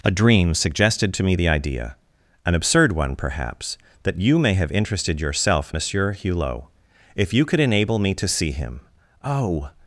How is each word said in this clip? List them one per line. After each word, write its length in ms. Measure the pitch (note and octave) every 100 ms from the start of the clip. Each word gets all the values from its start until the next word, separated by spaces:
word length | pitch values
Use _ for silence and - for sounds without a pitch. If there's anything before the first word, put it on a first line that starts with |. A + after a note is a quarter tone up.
"A 80 | A2
dream 420 | F#2 A2+ A2 F2
suggested 600 | D#2+ F#2+ C#2+ G#2+ - G#2
to 100 | -
me 120 | F#2
the 140 | F2+ E2+
idea 480 | D#2 D2 B1+ A#1 - _ _ _ _ -
an 80 |
absurd 400 | E2+ - E3 D#3
one 220 | D#2+ C#2 C2+
perhaps 640 | C#2+ D2 A#1+ - - - _ _
that 140 | G2 E2+
you 220 | G#2+ D#3+
may 140 | C3+
have 180 | F#2+ D#2+
interested 480 | F2+ G#2+ G2 - D2+
yourself 520 | D2+ D2 - E2 -
Monsieur 400 | D#2+ - G2 G2
Hulot. 520 | G2 F#2+ F2 C#2+ A#1+ - _ _ _ _ -
If 160 | G2
you 120 | A#2
could 160 | D#3 D#3
enable 380 | C#3 G#2 G#2+ A2+
me 160 | G2
to 140 | F#2+ F#2+
see 240 | - D#2+
him 280 | C2+ B1+ B1 _ _ _ _
oh! 460 | C3+ C#3 A2+ D#2+ C#2+ -